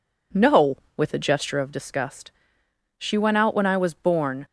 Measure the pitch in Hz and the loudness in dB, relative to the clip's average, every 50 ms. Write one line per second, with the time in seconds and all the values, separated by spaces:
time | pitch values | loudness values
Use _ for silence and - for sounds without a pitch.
0 | _ _ _ _ _ _ - 190 220 294 294 185 151 139 135 _ _ _ _ - | _ _ _ _ _ _ 0 2 4 6 6 6 4 4 0 _ _ _ _ -4
1 | 151 - - 147 156 - 143 139 - - - 143 135 135 143 139 - - - 139 | -4 -2 -2 -6 0 0 -2 -2 -2 -6 -4 -6 -6 -4 -8 -12 -12 -8 -6 -6
2 | 127 143 - - - - _ _ _ _ _ _ _ _ _ _ _ _ _ _ | -6 -6 -10 -18 -20 -20 _ _ _ _ _ _ _ _ _ _ _ _ _ _
3 | - - - 214 208 220 214 214 220 220 - 208 196 190 190 190 180 175 156 _ | -8 -4 -2 0 0 2 2 2 0 2 0 0 0 0 0 0 -2 -2 -4 _
4 | _ 180 175 165 147 135 131 135 143 _ | _ 0 0 0 -2 -4 -6 -8 -12 _